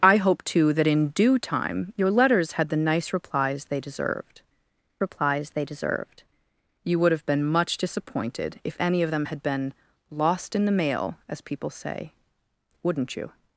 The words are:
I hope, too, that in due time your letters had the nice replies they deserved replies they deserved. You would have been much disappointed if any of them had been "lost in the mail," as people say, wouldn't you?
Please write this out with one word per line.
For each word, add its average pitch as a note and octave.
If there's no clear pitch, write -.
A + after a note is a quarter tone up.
I G3
hope, F#3+
too, D#3
that D#3
in D3+
due A#3
time -
your F#3+
letters A3
had D#3
the D#3
nice D#3
replies C#3
they C#3+
deserved -
replies D3
they D3+
deserved. -
You F3
would E3+
have D#3
been D3
much D#3+
disappointed -
if E3
any F3
of D#3+
them D3+
had D3
been C3+
"lost D#3
in G#3
the G3+
mail," D3
as -
people -
say, -
wouldn't D3+
you? -